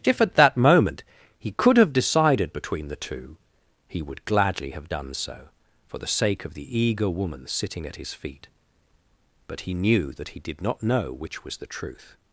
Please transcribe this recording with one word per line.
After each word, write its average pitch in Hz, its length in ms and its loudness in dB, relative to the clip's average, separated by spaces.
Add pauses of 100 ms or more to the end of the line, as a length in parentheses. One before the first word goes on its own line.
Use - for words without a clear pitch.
If 247 180 2
at 214 140 2
that 143 220 6
moment 123 460 6 (340)
he 107 140 -8
could 247 260 6
have 185 160 6
decided 131 600 2
between 76 340 -6
the 71 80 -6
two 67 420 -12 (500)
he 87 140 -6
would 71 240 -10
gladly 98 460 0
have 73 180 -12
done 69 260 -6
so, - 340 -10 (400)
for - 100 -10
the - 80 -10
sake - 380 0
of 76 100 -10
the 113 240 -6
eager 110 320 2
woman 82 380 -6
sitting - 380 -6
at 71 100 -12
his 73 180 -12
feet, - 340 -14 (1000)
but 80 140 -10
he 92 120 -6
knew 90 400 2
that - 160 -10
he - 100 -16
did 73 220 -10
not 101 220 -4
know 110 280 0
which 71 320 -10
was - 140 -12
the - 100 -12
truth. - 520 -12 (140)